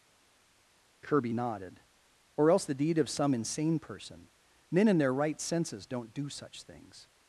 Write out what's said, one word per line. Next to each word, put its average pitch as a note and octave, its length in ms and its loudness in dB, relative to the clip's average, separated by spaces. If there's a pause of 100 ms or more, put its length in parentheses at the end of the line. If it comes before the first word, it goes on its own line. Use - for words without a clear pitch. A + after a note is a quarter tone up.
(1040)
Kirby A#2+ 300 2
nodded. A2 480 -6 (560)
"Or D3+ 140 6
else F#3 140 4
the D3 140 -4
deed D#3+ 240 2
of C3+ 100 0
some C#3+ 240 0
insane D3+ 460 0
person. F2 500 -14 (400)
Men G#3+ 200 6
in F3+ 80 6
their C3+ 160 4
right D3 260 -2
senses D#3+ 480 -4
don't A#2+ 260 -10
do C#3+ 140 -6
such - 360 -14
things." F2 460 -20 (200)